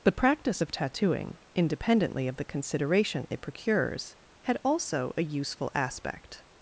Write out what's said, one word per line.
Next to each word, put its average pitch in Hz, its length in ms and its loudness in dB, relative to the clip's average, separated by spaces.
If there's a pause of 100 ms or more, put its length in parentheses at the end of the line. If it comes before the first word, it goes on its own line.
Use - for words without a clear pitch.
The 190 80 8
practice 254 520 2
of 156 100 -2
tattooing, - 680 -2 (180)
independently 160 720 2
of 127 100 -4
the 143 80 -4
consideration 151 840 0
it - 140 -6
procures, - 720 -2 (260)
had 247 220 0
also 254 540 0
a 165 60 2
useful 143 500 -4
aspect. - 720 -4 (180)